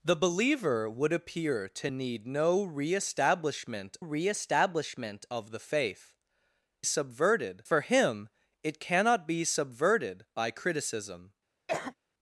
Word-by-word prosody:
The 175 +2 +4
believer 185 - +2
would 145 +9 0
appear 165 - -2
to 145 +6 -5
need 125 -4 -5
no 160 +9 +2
re 155 -1 -2
establishment 140 - 0
re 165 +1 -3
establishment 145 - 0
of 115 -3 -7
the 110 - -9
faith, 150 +5 -2 0.7
subverted 130 - +1
for 165 -3 +3
him 140 - +3 0.3
it 155 0 -4
cannot 195 +3 +3
be 165 0 -1
subverted 130 - +1
by 115 0 -1
criticism. 105 - -4
150 Hz, 115 wpm, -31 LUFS, 115-175 Hz, 0.7 s, The